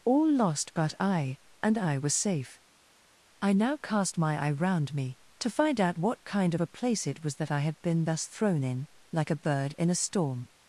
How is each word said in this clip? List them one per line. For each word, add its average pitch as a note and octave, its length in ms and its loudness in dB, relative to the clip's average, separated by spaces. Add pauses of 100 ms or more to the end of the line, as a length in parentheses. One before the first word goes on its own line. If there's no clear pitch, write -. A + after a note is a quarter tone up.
All D4 260 4
lost G#3+ 440 2
but D#3 260 0
I, D#3+ 380 0 (240)
and G#3+ 160 2
I E3 200 0
was C#3+ 160 0
safe! E3 460 -2 (840)
I G3+ 120 4
now A#3 240 2
cast G#3 400 -2
my D#3 200 2
eye D3 140 0
round D3+ 420 0
me, C3 240 -4 (220)
to B3 100 -4
find D4+ 300 0
out F3 180 2
what F#3 260 -2
kind F#3 320 0
of E3 80 0
a E3 60 0
place - 400 -2
it C#3+ 160 -6
was D3 120 -4
that D3+ 160 -4
I D3 80 0
had D#3 220 -2
been E3 240 0
thus D#3+ 260 -2
thrown F3+ 360 0
in, C3 240 -4 (260)
like D#3+ 180 -2
a E3 40 2
bird C#3+ 440 -2
in E3+ 100 2
a F3+ 60 2
storm. C3+ 540 -2 (200)